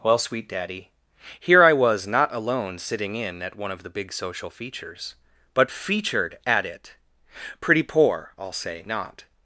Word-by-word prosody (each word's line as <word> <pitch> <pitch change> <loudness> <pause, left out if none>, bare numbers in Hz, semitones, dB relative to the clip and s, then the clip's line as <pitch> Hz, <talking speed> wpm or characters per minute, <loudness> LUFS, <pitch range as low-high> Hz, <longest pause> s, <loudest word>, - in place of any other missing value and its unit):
Well, 115 +1 +5
sweet 115 -1 -5
daddy, 95 +1 -8 0.5
here 175 0 +8
I 165 -1 +10
was 115 -8 +2
not 135 +7 +2
alone 115 -6 -4
sitting 105 +3 -5
in 95 -7 -6
at 90 +4 -8
one 100 -2 -7
of 95 -1 -11
the - - -12
big 95 -2 -8
social 90 -2 -7
features, 120 - -11 0.4
but - - +4
featured 215 - -2
at - - +3
it! - - -13 0.6
Pretty 160 -1 +4
poor, 155 -1 +2
I'll 95 -1 -11
say 85 0 -7
not! - - -7
110 Hz, 165 wpm, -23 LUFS, 95-140 Hz, 0.6 s, I